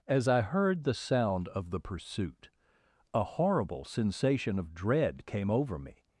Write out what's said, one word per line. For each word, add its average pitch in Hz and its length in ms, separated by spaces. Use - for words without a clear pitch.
As 135 200
I 127 140
heard 185 420
the 135 120
sound 101 540
of 90 200
the 92 100
pursuit - 720
a - 100
horrible 160 600
sensation 117 760
of 82 160
dread 98 520
came 98 260
over 120 260
me. 67 260